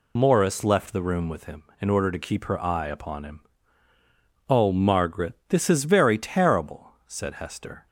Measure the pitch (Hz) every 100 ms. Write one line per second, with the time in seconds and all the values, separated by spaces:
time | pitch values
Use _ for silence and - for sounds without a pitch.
0 | _ 117 135 120 95 - 107 98 - 101
1 | 90 87 82 78 - 73 _ _ 101 101
2 | 95 87 - 104 - 98 90 85 73 73
3 | 80 73 73 76 _ _ _ _ _ _
4 | _ _ _ _ - 127 101 92 98 95
5 | 87 - 85 - _ 175 - 160 147 196
6 | 131 107 - 190 175 101 73 - - _
7 | _ - 73 - 80 - - - _